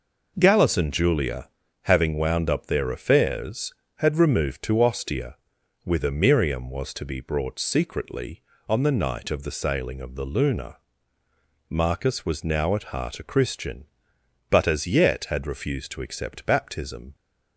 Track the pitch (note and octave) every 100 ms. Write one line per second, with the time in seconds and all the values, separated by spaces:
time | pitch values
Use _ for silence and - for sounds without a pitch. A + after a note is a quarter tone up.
0 | _ _ _ - F#3 G#3+ C#3 - D#2 D#2
1 | F2 D#2+ B1+ B1 - _ _ _ - F2+
2 | D#2+ D2+ D#2+ E2+ D#2 C#2+ - D2 C2 B1+
3 | - C#3+ E2+ A#1 B1+ - - _ _ _
4 | D#3 D#3 E3 G#2+ C#2+ - - A2 A#2+ A2+
5 | - C2+ A#1+ - _ _ _ _ - E2
6 | C#2+ C#2+ G#2 C#3+ E2 C2 B1+ C2+ C2 -
7 | C2+ C2 - D2 B1+ - - D2+ - -
8 | - B1 B1 - _ _ - A2+ D3 B2+
9 | C#2 A#1 - C#2+ C#2 - D2 C#2 B1 C2
10 | B1+ C2 C2+ E2+ C#3+ F#2 A1+ - _ _
11 | _ _ _ _ _ _ _ D#2+ E2 E2+
12 | C3 - - D2+ E2 D#2 D#2+ G#2 - C2
13 | A#1+ - - C3+ B2+ - - A1+ - _
14 | _ _ _ _ _ F2+ F2 D2+ F2 A#2+
15 | E3 - - D2 C2 C2+ D2+ C2+ - -
16 | B1+ - A1+ - - C3+ - - C2+ B1
17 | B1 - _ _ _